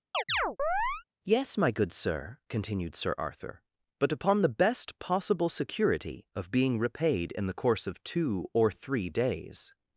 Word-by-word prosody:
"Yes, 230 +6 +4
my 195 - +4
good 105 -6 -1
sir," 115 +8 0
continued 100 -7 -4
Sir - - +1
Arthur; - - -8 0.4
"but 140 - +3
upon 200 +6 +2
the 165 - +5
best 215 - +1
possible 180 -1 +1
security - - -1
of 95 -2 -7
being 130 -2 +2
repaid 120 - 0
in 100 -2 -4
the 95 - -3
course - - +1
of - - -8
two 130 - -2
or 110 -2 +4
three 130 - -4
days." 75 - -1
125 Hz, 145 wpm, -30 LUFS, 105-170 Hz, 0.4 s, the